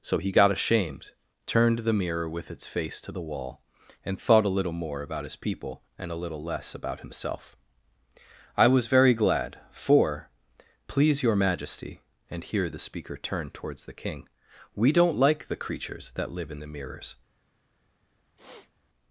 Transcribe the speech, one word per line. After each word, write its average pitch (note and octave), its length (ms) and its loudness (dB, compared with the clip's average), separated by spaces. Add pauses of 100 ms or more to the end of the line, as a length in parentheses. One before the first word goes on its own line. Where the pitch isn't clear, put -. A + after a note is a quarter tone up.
So - 160 0
he F2 160 -2
got G2+ 200 8
ashamed, - 600 0 (340)
turned A#2 340 4
the A2 140 2
mirror E2+ 340 0
with E2 220 -6
its - 160 -10
face - 360 -4
to G2 100 -10
the F2 100 -6
wall, C#2 380 -8 (440)
and G2 160 -4
thought A2 260 6
a F#2+ 100 2
little F2+ 160 0
more D#2 300 -4
about D2+ 220 -6
his D2 120 -8
people, C#2 460 -6 (160)
and F2 120 -8
a E2+ 120 -6
little D#2+ 200 -6
less D#2 320 -6
about C2+ 280 -6
himself. - 560 -8 (960)
I G#2+ 100 6
was B2+ 220 4
very C3 260 6
glad; E2+ 440 0 (140)
for, E2+ 580 2 (580)
please D3 340 2
your A2+ 140 2
majesty," F2+ 640 -2 (300)
and F2 160 -8
here F#2 240 -2
the D2+ 80 -8
speaker - 400 -8
turned E2 340 -6
towards D2+ 320 -10
the - 80 -14
king - 380 -10 (440)
"we B2 200 4
don't E3+ 240 4
like D3 300 2
the - 100 -4
creatures - 580 -8
that D#2 160 -4
live E2 180 -6
in D2 100 -8
the D2+ 80 -10
mirrors. D2 480 -10 (2000)